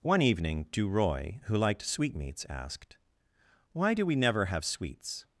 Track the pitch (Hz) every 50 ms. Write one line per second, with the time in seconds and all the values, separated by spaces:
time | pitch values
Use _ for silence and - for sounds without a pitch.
0 | - 160 190 190 147 123 107 85 82 80 78 78 78 - - 107 107 98 98 107
1 | 107 87 71 67 69 80 101 135 - - 107 104 110 104 107 - - - - -
2 | 147 143 - 78 71 67 67 - - - 69 65 65 65 - - - _ - _
3 | _ _ _ _ _ _ _ _ _ _ _ _ _ _ _ 160 190 214 226 214
4 | 202 175 151 131 127 120 107 107 98 90 95 80 - - - - 95 76 - _
5 | - - - - - _ _ _